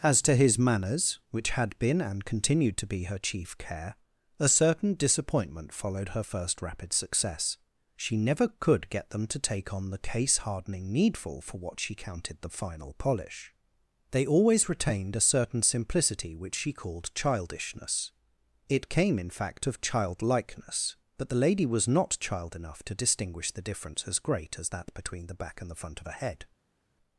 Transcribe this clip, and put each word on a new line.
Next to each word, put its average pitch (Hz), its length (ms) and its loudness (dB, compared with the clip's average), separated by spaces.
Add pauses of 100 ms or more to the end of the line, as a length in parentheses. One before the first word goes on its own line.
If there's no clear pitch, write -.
As 143 200 6
to 147 120 8
his 120 220 8
manners, 117 600 2 (100)
which 113 220 -2
had 117 260 0
been 147 240 2
and 98 240 -4
continued 120 520 2
to 104 100 -4
be 95 160 -4
her 98 160 -6
chief - 400 -6
care, - 380 -8 (420)
a 147 100 4
certain 165 460 4
disappointment 98 760 0
followed 95 380 -4
her 110 140 -4
first 87 400 -4
rapid 87 320 -6
success: - 640 -2 (400)
she - 180 -2
never 143 320 4
could - 420 2
get - 200 -6
them 107 180 -4
to - 100 -6
take 101 360 -4
on 95 160 -4
the 95 80 -6
case - 400 0 (100)
hardening 95 460 -6
needful 127 480 0
for - 180 -12
what 87 220 -8
she - 140 -6
counted 87 440 -10
the 87 100 -10
final 78 440 -8
polish. - 600 -2 (580)
They 135 140 2
always 202 440 6
retained 101 480 -2
a - 140 4
certain 120 300 2
simplicity 110 720 0
which 87 220 -8
she - 160 -2
called 85 420 -8
childishness. - 1000 -2 (560)
It 135 200 0
came 165 300 4
in 90 100 -6
fact - 380 -6
of - 140 -4
childlikeness, - 1120 -2 (220)
but 135 100 -6
the 123 160 2
lady 185 220 4
was 117 240 2
not 160 320 2
child 87 340 -6
enough 82 280 -12
to 101 180 -8
distinguish 90 500 -2
the 92 140 -10
difference 78 420 -8
as 92 120 -2
great 90 380 -4
as 82 120 -6
that - 240 -10
between 87 340 -10
the 90 140 -10
back - 180 -10
and 90 100 -10
the 82 120 -12
front 78 180 -10
of - 80 -12
a - 140 -10
head. - 240 -6 (720)